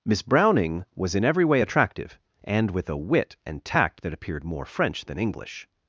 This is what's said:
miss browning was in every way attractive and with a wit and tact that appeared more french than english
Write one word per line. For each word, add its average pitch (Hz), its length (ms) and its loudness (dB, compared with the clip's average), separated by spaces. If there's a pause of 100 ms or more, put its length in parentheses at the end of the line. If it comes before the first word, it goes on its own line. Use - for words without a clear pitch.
miss 104 200 0
browning 123 600 2 (100)
was 92 180 -2
in 98 100 2
every 165 220 2
way 147 160 4
attractive - 580 0 (240)
and 107 280 0
with 87 180 -2
a 78 80 -4
wit 101 400 0 (100)
and 76 200 -8
tact - 360 0
that 80 120 -6
appeared 73 320 -8
more 78 180 -6
french - 400 -4
than - 140 -10
english - 500 -6 (200)